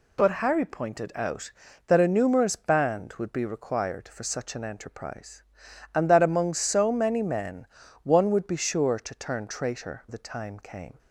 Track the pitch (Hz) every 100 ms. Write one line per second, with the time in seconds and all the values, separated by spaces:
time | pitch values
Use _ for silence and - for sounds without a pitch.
0 | _ - 202 180 240 320 - - 113 107
1 | 107 - 107 71 - _ - - - 175
2 | 175 196 254 254 226 - - 156 135 104
3 | 92 - 113 131 113 107 - 123 98 -
4 | - - 113 127 - 120 110 104 - -
5 | 73 - - - _ _ - - - 156
6 | 160 170 170 170 175 165 - 202 214 240
7 | 220 233 202 113 98 92 - - - -
8 | 135 165 202 202 185 170 - 175 139 113
9 | - - - 120 104 - 127 120 98 69
10 | - 113 - 117 107 101 - 101 85 -
11 | _